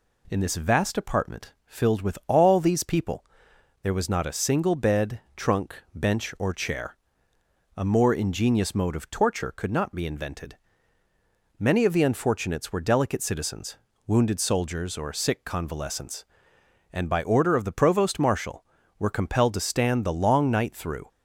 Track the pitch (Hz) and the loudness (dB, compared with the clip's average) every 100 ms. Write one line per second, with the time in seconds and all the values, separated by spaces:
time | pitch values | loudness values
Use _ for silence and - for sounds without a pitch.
0 | _ _ - 98 92 90 80 123 196 - | _ _ -6 -2 -2 -2 2 2 2 -4
1 | - 104 - 57 - _ _ - 117 107 | -2 -2 -2 -10 -16 _ _ 0 0 2
2 | 98 - - 147 180 190 165 175 - 170 | -2 -4 0 4 6 6 2 0 0 -2
3 | - - _ _ _ _ _ _ 98 95 | -2 -8 _ _ _ _ _ _ -2 -2
4 | 90 92 76 - - 143 175 160 107 104 | 0 -2 -2 -4 0 0 0 2 2 2
5 | 107 120 _ - - 101 - - _ 92 | 0 -6 _ -4 0 0 -2 -14 _ -2
6 | 104 107 - - 98 90 - 65 - - | 0 0 -4 -6 -6 -4 -6 -6 -8 -14
7 | _ _ _ _ _ _ _ - 98 110 | _ _ _ _ _ _ _ -4 2 4
8 | 123 95 101 87 117 113 95 101 90 78 | 4 4 0 2 2 2 2 0 -2 -2
9 | - - 226 - 64 - 95 135 202 87 | -10 0 0 0 -8 -6 -4 -2 -4 -4
10 | 82 76 73 - - - _ _ _ _ | -6 -6 -8 -10 -16 -18 _ _ _ _
11 | _ _ _ _ _ _ 104 208 220 170 | _ _ _ _ _ _ 2 4 4 4
12 | 143 117 127 107 92 80 - 92 85 123 | 2 2 0 0 -2 -4 -4 -4 2 2
13 | 139 131 - 80 - 53 - - _ _ | 2 -4 -4 -4 -6 -8 -14 -16 _ _
14 | - 113 113 101 - 98 85 85 87 85 | 0 2 2 0 0 0 0 -4 -6 -6
15 | 76 - - - - 90 80 76 71 - | -8 -4 -2 -4 -4 -6 -4 -6 -6 -8
16 | 67 - - _ _ _ _ _ _ 92 | -10 -14 -16 _ _ _ _ _ _ -6
17 | 85 85 80 117 165 147 98 - 147 185 | -2 -2 2 2 4 0 -2 2 4 4
18 | 196 - 135 110 - - _ _ _ _ | 0 2 2 0 -4 -12 _ _ _ _
19 | 104 - 92 - 120 101 - - 123 123 | -2 -2 -2 2 2 2 -2 0 2 2
20 | 95 82 98 135 143 110 117 - 85 69 | 0 2 4 4 4 2 0 -6 -8 -8
21 | - _ | -10 _